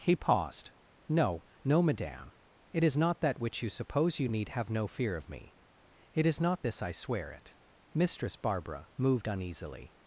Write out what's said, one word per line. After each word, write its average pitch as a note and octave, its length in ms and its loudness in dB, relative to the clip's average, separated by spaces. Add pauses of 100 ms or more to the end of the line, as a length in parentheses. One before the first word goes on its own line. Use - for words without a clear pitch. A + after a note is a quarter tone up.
He F3 120 6
paused. - 560 0 (360)
"No, A2+ 360 2 (200)
no, D3+ 200 6
madame. D#2 500 -2 (400)
It E3 100 4
is C#3+ 140 4
not E3 240 2
that - 180 2
which A#2 220 -2
you A2+ 80 -2
suppose D#3 500 0
you C3+ 80 2
need A2 220 0
have A2 200 -4
no A2 180 0
fear G#2+ 280 -2
of D#2 140 -8
me. - 280 -14 (580)
It D#3+ 120 2
is D#3 140 2
not F3 240 0
this - 220 -2
I F2+ 80 -4
swear E2+ 400 -4
it!" - 240 -18 (400)
Mistress D#3+ 400 0
Barbara E2 600 -4
moved B2+ 320 2
uneasily. F2 680 -6 (120)